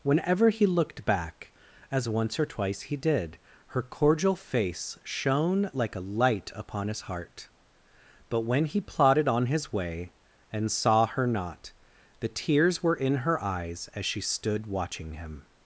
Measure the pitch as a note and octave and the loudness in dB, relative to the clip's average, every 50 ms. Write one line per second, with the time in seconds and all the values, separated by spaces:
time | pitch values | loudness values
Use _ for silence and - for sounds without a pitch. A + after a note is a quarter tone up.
0 | _ C#3 C#3+ D#3 - F3 F3+ F#3 A3+ A3+ G#3+ - G#3+ F#3+ F3+ E3+ D#3+ - - - | _ 4 2 2 4 2 4 6 6 4 6 6 4 4 4 2 0 0 -4 -6
1 | - - G#2 F2+ E2 E2 - _ - - _ _ - - - - - _ C#3 C3+ | 0 0 0 0 -2 -6 -10 _ -20 -20 _ _ -20 -20 -20 -20 -10 _ -4 -2
2 | A#2+ A#2 A2 A2 A2+ G#2+ - - D3+ - - - G2+ F#2+ G2 - - - - C3+ | -2 0 0 0 0 0 0 -2 -2 -2 -2 -2 -2 -2 -2 -6 -6 -8 -8 -2
3 | C3 D#3+ D3+ A2+ F2 D#2+ E2+ - _ - - - _ _ - C3 B2+ - - - | 0 0 0 0 -2 -4 -10 -16 _ -20 -20 -20 _ _ -6 -6 -6 -6 -2 2
4 | D3 D3 D#3+ D#3 F3 F#3+ F#3 - - - - B2 G#2 F2+ E2+ - - - - - | 4 4 4 4 2 0 0 0 -6 -2 0 0 0 0 -4 -6 -10 -10 -12 -14
5 | _ - - - - C3+ C3+ D3 D#3+ F3 F#3+ G3 G3+ F#3+ - C3 A#2 G#2+ - G2 | _ -10 -8 -2 0 0 2 2 2 2 2 0 0 -2 0 -2 -2 -2 -2 -6
6 | F#2 F#2+ G2+ A2 B2 C3 A2+ G2 - - - G2+ - - - G#2 G2 G#2 G#2+ - | -6 -4 0 2 4 4 2 0 -4 -10 -12 -12 -10 -6 -6 -4 -4 -4 -4 -6
7 | - - F#2 F2 F2 - _ - - - _ _ _ _ _ _ _ _ _ _ | -8 -6 -6 -6 -8 -10 _ -20 -20 -20 _ _ _ _ _ _ _ _ _ _
8 | _ - _ _ - _ A#2+ A#2 A2+ A2+ B2 C#3 D#3+ D3 - G3+ - - - - | _ -20 _ _ -8 _ -2 -2 0 2 2 2 0 0 -2 -4 -4 -4 2 4
9 | D3 C3+ C3+ D3+ D3 C#3 A#2 A#2+ B2+ A#2+ C#3+ D#3+ - - - G2+ F2+ E2+ E2 E2+ | 6 6 6 4 4 2 2 2 2 2 0 -2 -2 -2 -4 -2 -2 -2 -4 -6
10 | F2 F2+ _ _ _ _ _ _ _ _ - G#2+ A2 A2 - - - B2 A2 A2 | -8 -10 _ _ _ _ _ _ _ _ -4 -4 -2 -2 -2 0 2 4 6 6
11 | A2+ A2 - - B2+ B2 A#2 G#2 F2+ F2 D#2 - - - - _ _ _ _ _ | 4 2 0 -2 0 0 0 -2 -4 -6 -10 -14 -18 -20 -20 _ _ _ _ _
12 | _ _ _ _ - A2+ - - - - D3 C#3+ E3 F3+ F3 - - E3 E3 - | _ _ _ _ -6 -6 -6 -4 0 2 4 4 4 4 2 2 0 0 0 2
13 | C3+ C3 C#3 C3+ B2 D#3+ E3 C3 G#2 G2+ F#2 F2+ F2 E2+ E2+ - - - - G#2+ | 0 0 0 0 0 -2 -2 0 -2 -4 -4 -4 -4 -6 -8 -10 -12 -10 -8 -6
14 | F#2+ - - G#2 - - - - - A2 G#2 G#2+ G#2+ A2 G2 F#2+ F2 E2+ - - | -6 -4 -4 -4 -4 -4 -6 -4 -2 -2 -2 -2 -4 -4 -4 -4 -2 -4 -6 -10
15 | E2 D#2+ D#2+ D2+ E2 D#2 D#2 C#2 C2+ _ _ _ _ | -10 -10 -10 -10 -10 -10 -10 -12 -14 _ _ _ _